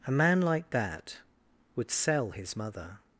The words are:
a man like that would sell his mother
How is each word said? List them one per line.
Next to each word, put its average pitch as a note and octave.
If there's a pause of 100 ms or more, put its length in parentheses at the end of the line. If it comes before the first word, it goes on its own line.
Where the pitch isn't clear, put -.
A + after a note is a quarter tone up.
a C3
man E3+
like E3
that G2+ (560)
would A#2+
sell C#3
his F#2
mother G2+ (220)